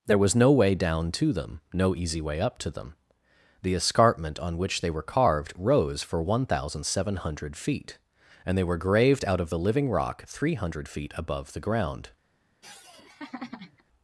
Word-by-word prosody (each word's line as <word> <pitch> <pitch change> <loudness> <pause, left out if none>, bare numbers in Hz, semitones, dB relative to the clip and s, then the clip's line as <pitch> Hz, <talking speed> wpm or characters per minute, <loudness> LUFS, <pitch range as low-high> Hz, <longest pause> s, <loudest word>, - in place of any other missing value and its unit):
There 105 - +6
was 100 +3 +4
no 125 +3 +8
way 100 -9 +6
down 80 -1 -1
to 155 +6 +2
them, 85 - -7
no 95 0 +2
easy 85 -2 -4
way 75 -1 -4
up - - -1
to - - -5
them. - - -13 0.7
The 95 0 0
escarpment 85 -5 +3
on 85 -1 -5
which 95 +2 -1
they 85 - -1
were 80 -1 -6
carved 75 -1 +2
rose 70 +1 +2
for 85 -1 -3
one 115 +8 0
thousand 75 - -3
seven 100 0 -1
hundred 75 -3 -8
feet, - - -5 0.5
and 90 +1 -1
they 95 - +3
were 90 -1 -1
graved 110 +10 +4
out 95 -2 +1
of 85 - -4
the 85 - -3
living 110 - +1
rock - - -2
three 155 +4 -2
hundred 80 - -6
feet 75 -2 -10
above 70 -5 -7
the - - -10
ground. 115 +2 -3
90 Hz, 180 wpm, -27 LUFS, 80-105 Hz, 0.7 s, no